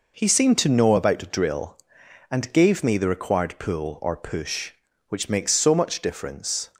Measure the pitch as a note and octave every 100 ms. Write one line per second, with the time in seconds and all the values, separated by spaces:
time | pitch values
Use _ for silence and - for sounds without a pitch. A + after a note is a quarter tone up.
0 | _ - G#3 - C4 A#3+ D#3 A#2+ A2+ G#2
1 | G#2 F2+ F2+ - E2+ D2 - _ _ _
2 | - - _ B2+ B2+ D#3+ F#3 G3 C3+ G2+
3 | F#2 F2+ - F#2+ F2 - - E2 D#2 D2+
4 | - E2 - F2 D2+ - - _ _ _
5 | _ G2+ - G2+ G2+ - D3+ D#3+ - -
6 | F2+ - C#2 C#2 - - -